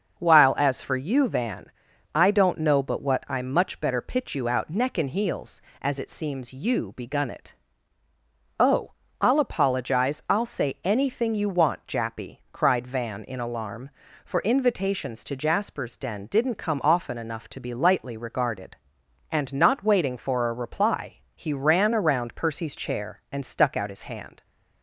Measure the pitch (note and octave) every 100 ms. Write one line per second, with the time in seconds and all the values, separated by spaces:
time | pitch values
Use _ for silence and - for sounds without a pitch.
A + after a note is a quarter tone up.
0 | _ _ E3+ D#3 C3+ - C#3+ - - C3
1 | C#3+ C4+ B3+ C#3 A#2 F#2 - _ _ _
2 | _ D3+ F#3 G3+ F#3 - D#3 C#3 C3+ A#2+
3 | C3+ C3 - C3 B2+ D3 F#3+ - D3 B2
4 | - B3+ - C#3+ A#2+ A#2+ - F3+ B3+ -
5 | C#3 D#3+ G#3 G2+ B1+ - - - C#3 C#3
6 | - - D3+ C3+ B2+ C3 F#3+ A#3+ G2+ A#2+
7 | B2 C#3+ C3+ F2 - _ _ _ _ _
8 | _ _ _ _ _ - B3+ F3 - _
9 | _ _ G#3 D4 C#4 - C#3 B2+ B2 B2+
10 | C3 D#3 - G3+ A#3 - D3 - F#3 A#3
11 | C#4 - A3+ G#3+ G3+ F3 D3+ F#2+ - B2+
12 | A2+ - F2+ - _ - D3 B2 B2 B2+
13 | A#2 G2+ - B2+ A#2+ A#2 G#2+ G#2+ C3+ _
14 | - - - F#3 - C4+ B3+ A#3 G3 G3
15 | - A2 - C3+ D3+ F3+ G3+ - A#2+ -
16 | B2+ G#2 G#2 G#3 B3 A3+ - C#3+ D3 F3
17 | - A#2+ A2+ A2+ - C3+ B2 A#2+ E3+ F#3+
18 | B2+ A2+ A#2 - B2 G2+ F#2 - _ _
19 | _ _ _ D#3 C#3 C#3 F3 C#4 G3+ G3+
20 | C#3+ B2+ - B2+ A#2+ A#2 A#2+ - G#3+ F#3
21 | - _ _ _ D#3+ C#3 C#3 F3 G#3 A#3
22 | E3 C3 A#2+ - E3 - D#3 - - A#2+
23 | G2+ G2 _ C#3 C3 - D3 B2 G#2 G2
24 | - A2+ - - _ _ _ _